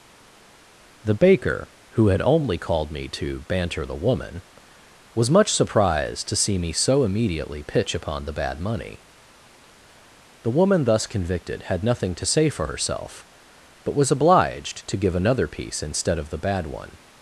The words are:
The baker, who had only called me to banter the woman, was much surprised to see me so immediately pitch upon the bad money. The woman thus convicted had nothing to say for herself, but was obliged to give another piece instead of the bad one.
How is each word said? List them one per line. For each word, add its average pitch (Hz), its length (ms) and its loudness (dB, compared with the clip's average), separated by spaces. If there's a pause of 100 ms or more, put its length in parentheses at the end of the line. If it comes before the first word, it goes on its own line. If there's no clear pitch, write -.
(1000)
The 107 120 2
baker, 104 580 4 (200)
who 110 160 4
had 92 140 4
only 135 360 2
called 78 340 -2
me 69 180 -8
to 69 320 -6
banter 85 440 -4
the 65 100 -8
woman, 87 460 -2 (720)
was 117 160 2
much 202 200 6
surprised 80 760 0
to 104 80 -4
see 98 220 0
me 82 160 -2
so 135 300 2
immediately 82 580 -2
pitch - 320 -2
upon 73 320 -6
the 73 80 -8
bad 71 260 -4
money. 80 420 -6 (1400)
The 117 80 0
woman 175 340 4
thus 110 220 2
convicted 90 580 -4
had 92 180 -2
nothing 107 340 0
to 98 100 -8
say 156 240 2
for 78 180 -4
herself, - 600 -8 (580)
but 85 120 -4
was 139 140 2
obliged 127 760 2
to 101 100 -4
give 95 160 2
another 95 340 2
piece - 360 -8
instead 78 340 -2
of 78 120 -8
the 78 80 -8
bad 95 280 -2
one. 50 320 -12 (240)